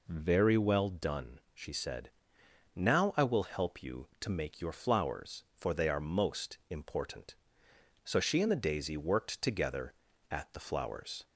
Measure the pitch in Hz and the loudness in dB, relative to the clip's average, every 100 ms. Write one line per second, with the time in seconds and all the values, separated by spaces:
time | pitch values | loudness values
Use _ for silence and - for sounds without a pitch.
0 | - 82 78 90 110 110 104 101 101 87 | -8 -4 4 6 6 6 4 4 2 -2
1 | 80 71 60 62 _ - - 71 - 60 | -2 -2 -6 -14 _ -14 -8 -6 -4 -6
2 | - _ _ _ - _ _ - 95 156 | -10 _ _ _ -20 _ _ 0 4 4
3 | 202 175 131 117 95 - 87 - 65 64 | 4 2 4 2 0 0 -2 -2 -8 -8
4 | 65 _ - 90 76 - 82 - - 110 | -12 _ -2 -2 -2 -4 -6 -4 2 2
5 | 73 50 - - _ _ 92 80 80 73 | 2 -4 -10 -16 _ _ -2 2 0 0
6 | 76 92 92 - - - _ 80 - - | 0 0 0 -2 -10 -12 _ -10 -6 -6
7 | 71 - - - _ _ _ - _ _ | -6 -10 -16 -20 _ _ _ -20 _ _
8 | - 98 - 156 214 170 82 76 73 78 | -2 0 2 2 2 2 0 0 -4 -4
9 | 76 104 - - - 92 71 64 64 _ | 2 2 0 -4 -2 0 -2 -2 -8 _
10 | _ _ _ 76 - - - 73 60 52 | _ _ _ -8 -6 -14 -4 -2 -2 -8
11 | - - - | -10 -14 -14